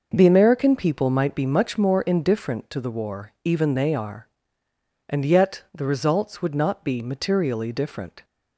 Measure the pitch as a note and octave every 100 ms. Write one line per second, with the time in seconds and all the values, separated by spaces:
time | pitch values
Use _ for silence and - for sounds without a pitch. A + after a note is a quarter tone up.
0 | _ - F3+ F#3 G#3+ B3 C#4 C4+ F3 C#3
1 | C3 C3 C#3 - C3 D3+ A#3+ - G3+ F#3+
2 | - F3 D#3 G#3+ - A2+ - C#3 B2 A2+
3 | G#2+ G2 G#2+ _ E3+ E3+ D#3 C3 D3 C#3+
4 | G#2+ G#2+ - _ _ _ _ _ _ _
5 | - D3 C#3 F3+ F#3+ - _ - C#3 C#3
6 | D3+ F3 G#3+ - E3 C#3+ D#3 - - B2
7 | A#2+ C3+ - G3 D3+ A2+ A2+ A#2 C3+ -
8 | F2 - _ _ _